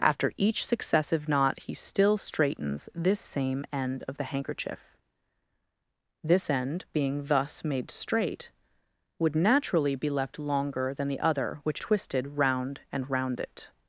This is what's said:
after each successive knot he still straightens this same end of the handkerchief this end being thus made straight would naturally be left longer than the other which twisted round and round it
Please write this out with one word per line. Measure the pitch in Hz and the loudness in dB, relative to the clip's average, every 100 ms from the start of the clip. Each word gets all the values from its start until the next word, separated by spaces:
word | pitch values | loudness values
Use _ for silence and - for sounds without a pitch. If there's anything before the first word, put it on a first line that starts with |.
after | - 147 127 | 2 2 -2
each | - 202 - | 2 0 0
successive | - 240 - 160 151 160 151 | -2 -2 2 2 2 -2 2
knot | 143 135 - | 4 4 0
he | - | -8
still | 156 - - 202 208 | -8 -4 2 2 2
straightens | - - 143 - 143 143 - | -2 0 0 0 -4 -6 -8
this | 170 170 202 | -2 0 0
same | - 147 135 135 - | -2 -2 0 -2 -4
end | 139 127 131 - | -4 -2 -4 -6
of | 143 | -6
the | |
handkerchief | 135 139 139 143 - - - _ _ _ _ _ _ _ _ _ _ _ _ _ | -4 -4 -4 -6 -6 -8 -14 _ _ _ _ _ _ _ _ _ _ _ _ _
this | 151 185 - | 2 2 4
end | 135 127 170 - | 0 0 -4 -2
being | 151 139 143 | 0 0 -2
thus | 143 143 143 - | 2 2 2 -4
made | 151 135 127 | -2 -2 -4
straight | - - 226 185 - - _ _ _ _ _ _ _ | -8 -2 0 0 -4 -12 _ _ _ _ _ _ _
would | 165 | 0
naturally | 151 185 269 - 170 143 | 4 4 4 4 2 2
be | 135 147 | 0 0
left | 143 135 - | 0 -2 -4
longer | 147 143 143 131 131 | 0 0 0 -2 -4
than | 139 143 | -2 -2
the | 139 | 0
other | 160 147 113 151 | 0 0 -2 -2
which | 156 - | -4 -4
twisted | - 208 - 131 139 143 | 0 0 2 -2 -2 2
round | 139 131 127 139 - | 2 2 -2 -6 -6
and | 139 139 | -4 0
round | 131 131 123 | 0 0 -2
it | - - - _ | -6 -10 -18 _